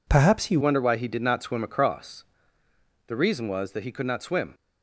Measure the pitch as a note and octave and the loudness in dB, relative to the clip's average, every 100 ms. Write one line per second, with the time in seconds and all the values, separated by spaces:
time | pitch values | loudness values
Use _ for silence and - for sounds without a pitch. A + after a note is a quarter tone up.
0 | _ D3 D#3 A3 - E3 D3 C#3 B2 A2+ | _ 6 6 4 2 2 2 2 2 0
1 | A#2+ A#2 B2 B2 - A#2+ A2 - C3 C#2+ | -4 -2 -2 -2 -4 -6 -4 0 0 0
2 | - - _ _ _ _ _ _ _ _ | -14 -20 _ _ _ _ _ _ _ _
3 | _ A#2 F#3+ D3 A2 F#2+ G2 G#2+ A2 - | _ -2 0 0 -4 -4 -4 -8 -8 -6
4 | B2+ B2 - F3 E2+ - _ _ | -6 -6 -4 -6 -6 -12 _ _